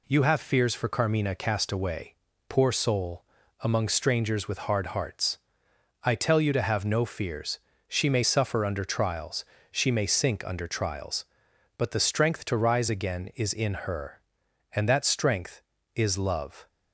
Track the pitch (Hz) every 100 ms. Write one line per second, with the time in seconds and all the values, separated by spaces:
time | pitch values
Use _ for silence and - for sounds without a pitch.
0 | _ 139 139 156 - 131 120 - 110 -
1 | 113 110 101 95 - 107 - 95 92 80
2 | - _ _ _ _ - 131 - - 104
3 | 90 87 _ _ _ _ 117 113 110 -
4 | 139 120 110 107 95 98 - 101 90 101
5 | 80 - - - _ _ _ _ _ _
6 | - 113 - 160 151 135 107 107 104 110
7 | 120 - 95 73 - - _ _ _ -
8 | 147 127 120 - 127 117 104 98 95 -
9 | 98 82 80 - - - _ - 135 120
10 | 101 - 139 104 - 90 85 - 90 73
11 | - - - _ _ _ _ - 120 110
12 | - - 156 160 - 117 117 120 113 104
13 | 95 90 92 - 107 104 110 98 - 82
14 | 69 - _ _ _ _ _ - 107 135
15 | - - 147 101 87 - _ _ _ -
16 | 110 95 95 82 71 - - _ _